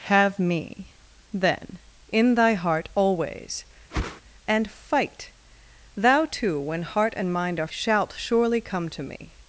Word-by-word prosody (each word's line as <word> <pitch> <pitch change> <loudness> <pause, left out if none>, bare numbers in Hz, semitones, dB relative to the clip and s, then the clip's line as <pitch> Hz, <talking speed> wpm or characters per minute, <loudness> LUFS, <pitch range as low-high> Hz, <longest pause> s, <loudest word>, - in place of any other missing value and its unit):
Have 200 0 +5
Me, 175 +1 -2 0.4
then, 185 -2 -1 0.3
in 230 +3 +5
thy 225 -1 +5
heart 170 -4 -1
always! 195 -4 -1 0.8
and 215 0 +2
fight! - - -3 0.7
Thou 270 +9 +5
too, 195 -11 -1
when 160 +4 -4
heart 215 +5 0
and 185 -4 -2
mind 175 -1 -2
are 155 - -2
Shalt 210 0 0
surely 235 0 +2
come 185 -6 -5
to 155 - -9
Me! 135 - -13
200 Hz, 135 wpm, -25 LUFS, 175-225 Hz, 0.8 s, Have